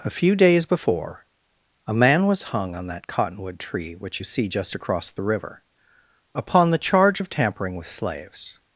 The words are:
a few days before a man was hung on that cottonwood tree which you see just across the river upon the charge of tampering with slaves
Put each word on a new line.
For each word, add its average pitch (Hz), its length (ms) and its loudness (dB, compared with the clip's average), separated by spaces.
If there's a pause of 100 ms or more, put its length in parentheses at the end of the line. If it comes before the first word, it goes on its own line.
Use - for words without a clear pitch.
a - 60 -4
few 185 260 2
days 175 300 6
before - 600 -2 (580)
a 110 80 -4
man 135 320 4
was 196 240 0
hung 95 260 -4
on 90 120 -8
that 87 180 -10
cottonwood 95 540 -4
tree 85 340 -6
which 92 260 -10
you - 60 -6
see - 240 -2
just 98 260 -2
across 92 380 -4
the - 120 -8
river 104 380 -4 (720)
upon 170 380 4
the 165 60 2
charge 196 440 2
of 185 120 -8
tampering 98 440 -2
with 85 120 -8
slaves - 720 -8 (160)